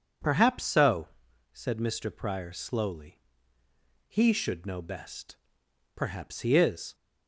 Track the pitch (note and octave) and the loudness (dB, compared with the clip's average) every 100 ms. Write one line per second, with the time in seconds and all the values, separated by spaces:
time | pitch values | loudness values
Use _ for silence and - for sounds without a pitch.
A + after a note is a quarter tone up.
0 | _ _ D3+ C#3 A#3+ - - D#3+ C#3+ F2+ | _ _ -2 4 4 2 0 4 4 4
1 | D#2 - _ _ _ - - A2 A2+ - | -6 -18 _ _ _ -8 -6 -2 -2 -2
2 | G#2+ - G#2+ F#2+ F2 E2+ - A#2 G#2+ D#2+ | -6 -6 -4 -4 -6 -10 -4 -2 -2 -4
3 | D2+ _ _ _ _ _ _ _ _ _ | -14 _ _ _ _ _ _ _ _ _
4 | _ - A#3 G#3 - F2 F#2+ F2+ E2+ F#2 | _ 2 2 2 -2 -4 -6 -6 -6 -10
5 | - - - - _ _ _ _ _ - | -10 -14 -16 -20 _ _ _ _ _ -6
6 | A#2+ F#2 D#2+ - A#2+ D3+ D#3 E2+ - - | -6 -4 -8 -4 4 6 4 0 -14 -16
7 | _ _ | _ _